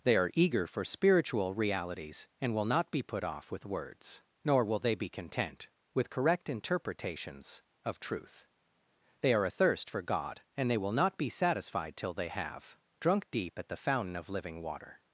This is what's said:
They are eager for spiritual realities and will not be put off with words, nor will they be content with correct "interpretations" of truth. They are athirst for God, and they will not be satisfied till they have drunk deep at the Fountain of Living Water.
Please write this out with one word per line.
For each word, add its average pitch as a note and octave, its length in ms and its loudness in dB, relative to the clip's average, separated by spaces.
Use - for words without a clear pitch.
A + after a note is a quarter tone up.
They A#2 140 6
are F2+ 160 4
eager D3 320 4
for G2 180 -4
spiritual C3 680 4
realities F2+ 720 -2
and A#2+ 160 0
will G#2+ 100 2
not C3+ 240 0
be C#3+ 140 -2
put F#2+ 200 -4
off D2+ 280 -6
with G2+ 160 -8
words, E2 540 -6
nor C3+ 220 6
will G#2 140 2
they A2+ 160 2
be F#2 140 -4
content F2 600 -4
with B2+ 160 2
correct D#3 400 0
"interpretations" F#2 1120 -4
of A2+ 140 -4
truth. - 480 -6
They C3+ 100 4
are G#2+ 140 6
athirst B2 460 2
for G2+ 120 -4
God, E2 380 -2
and B2+ 160 0
they A#2 60 2
will G2 160 0
not D3 240 2
be C#3+ 100 -2
satisfied F#2 680 -2
till F#2 160 -4
they F2 160 -4
have D#2+ 480 -8
drunk F#3+ 300 2
deep F#2 280 -2
at - 80 -8
the E2+ 100 -6
Fountain G#2+ 380 -2
of F2 140 -8
Living E2+ 320 -6
Water. - 380 -10